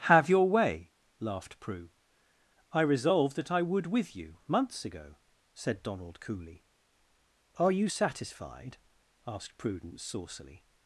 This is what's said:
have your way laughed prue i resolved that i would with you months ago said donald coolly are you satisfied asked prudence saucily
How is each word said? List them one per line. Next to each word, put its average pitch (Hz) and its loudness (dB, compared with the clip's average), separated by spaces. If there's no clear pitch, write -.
have 160 8
your 190 6
way 131 0
laughed 101 -6
prue 87 -10
i 160 2
resolved 143 4
that 160 -4
i 175 2
would 175 0
with 190 -2
you 82 -12
months 247 0
ago 76 -12
said - -4
donald 92 -8
coolly 85 -10
are 180 4
you 190 2
satisfied - -6
asked 107 -12
prudence 87 -6
saucily 78 -12